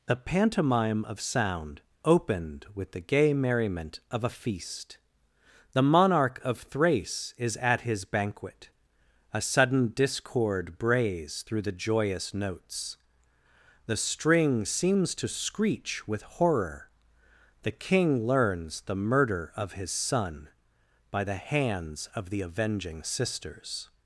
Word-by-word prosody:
The 120 Hz, -, +3 dB
pantomime 125 Hz, -, +2 dB
of 105 Hz, -2 st, -10 dB
sound 90 Hz, -, -2 dB, 0.2 s
opened 90 Hz, -, +2 dB
with 95 Hz, -2 st, -8 dB
the 90 Hz, -, -9 dB
gay 145 Hz, -, +4 dB
merriment 115 Hz, -, -1 dB
of -, -, -4 dB
a -, -, +1 dB
feast. -, -, -7 dB, 0.8 s
The 130 Hz, -, +4 dB
monarch 155 Hz, -4 st, +6 dB
of 125 Hz, -3 st, -2 dB
Thrace 165 Hz, +5 st, 0 dB
is 120 Hz, -2 st, -2 dB
at 120 Hz, -1 st, +3 dB
his 110 Hz, -5 st, -3 dB
banquet; 105 Hz, 0 st, -5 dB, 0.6 s
a 110 Hz, -, -2 dB
sudden 130 Hz, -3 st, +4 dB
discord 110 Hz, -8 st, -1 dB
brays 105 Hz, -11 st, 0 dB
through 110 Hz, -1 st, -3 dB
the 105 Hz, -, -4 dB
joyous 100 Hz, -1 st, -1 dB
notes, 100 Hz, -4 st, -6 dB, 0.9 s
the -, -, -2 dB
string 150 Hz, -9 st, +3 dB
seems 180 Hz, -, +2 dB
to -, -, -4 dB
screech 205 Hz, -, -2 dB
with 105 Hz, 0 st, -4 dB
horror. 100 Hz, -, 0 dB, 0.7 s
The -, -, -2 dB
king 160 Hz, -11 st, +2 dB
learns 100 Hz, -11 st, +1 dB
the 100 Hz, -, -5 dB
murder 100 Hz, -, +1 dB
of -, -, -6 dB
his -, -, -7 dB
son 75 Hz, 0 st, -1 dB, 0.6 s
by 100 Hz, -, -1 dB
the 100 Hz, -1 st, -4 dB
hands 95 Hz, -, -2 dB
of 105 Hz, -6 st, -7 dB
the 100 Hz, -1 st, -2 dB
avenging 90 Hz, -3 st, -4 dB
sisters. -, -, -4 dB
110 Hz, 125 wpm, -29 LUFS, 95-135 Hz, 0.9 s, monarch